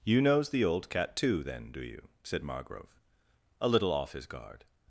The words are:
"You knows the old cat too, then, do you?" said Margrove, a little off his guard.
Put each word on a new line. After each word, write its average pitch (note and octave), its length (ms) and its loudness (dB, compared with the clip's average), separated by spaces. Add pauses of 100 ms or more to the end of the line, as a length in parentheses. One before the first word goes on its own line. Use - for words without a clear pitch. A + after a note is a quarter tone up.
"You A2+ 180 4
knows C#3+ 280 4
the B2 160 2
old F2 240 0
cat - 260 -2
too, G2+ 280 0
then, A#1+ 280 -10
do B1+ 100 -10
you?" A#1 260 -12 (160)
said D#2+ 200 -6
Margrove, B1+ 560 -10 (600)
a - 80 0
little G#2+ 240 4
off C#2+ 220 -2
his B1+ 120 -10
guard. A1+ 400 -14 (240)